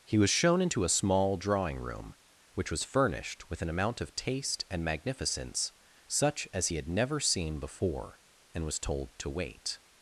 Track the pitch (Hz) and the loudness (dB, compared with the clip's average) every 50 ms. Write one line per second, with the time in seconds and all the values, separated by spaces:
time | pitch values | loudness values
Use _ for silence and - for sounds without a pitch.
0 | _ - 110 107 101 98 - - - 170 170 185 185 175 - 123 92 82 - - | _ 4 6 6 8 8 6 6 6 6 6 4 4 2 2 2 2 2 2 2
1 | - 98 95 95 98 98 98 90 92 101 101 98 92 80 69 64 62 62 57 52 | 4 4 4 4 4 4 0 0 2 2 2 2 2 0 -2 -4 -6 -6 -8 -8
2 | 53 52 50 - - _ _ _ - _ - - 90 - 85 80 - - - 131 | -10 -14 -16 -18 -20 _ _ _ -20 _ -4 -4 -2 -2 -2 -4 -4 0 2 2
3 | 135 110 71 57 - - - - - - 87 - 87 82 80 87 98 110 123 - | 2 2 2 -2 -6 -10 -12 -12 -10 -10 -6 -4 -2 -2 0 0 0 0 0 -4
4 | 85 - - - - 123 131 135 139 - - - - - 95 85 82 80 78 76 | -8 -6 -6 -6 -4 -4 -4 -2 -2 -4 -4 -4 -6 -6 -4 -2 0 -2 -2 -2
5 | - 127 131 - - - - - 64 62 - - - - - - - - - - | -4 -6 -4 -2 -4 -4 -2 -4 -6 -6 -4 -4 -4 -4 -8 -16 -20 -20 -20 -20
6 | - - - - 143 147 147 - - - - 92 85 - 85 76 69 80 87 95 | -10 -4 0 2 2 2 0 -2 -10 -4 -4 -2 -2 0 -2 -4 -2 -2 0 0
7 | 123 135 151 147 - - - 98 85 78 78 71 67 73 - - 104 92 71 64 | 0 0 0 -2 0 0 0 0 -2 -2 -4 -6 -6 -8 -4 -2 0 0 0 -2
8 | 50 - - - - - _ _ _ _ - 90 80 78 - - - - 76 69 | -8 -10 -16 -20 -20 -20 _ _ _ _ -6 -4 -4 -2 -4 -4 -2 -2 -2 -2
9 | 67 - - - - 73 69 85 87 62 - - _ - - - _ _ _ _ | -4 -6 -10 -8 -8 -6 -4 -4 -6 -6 -8 -10 _ -10 -10 -10 _ _ _ _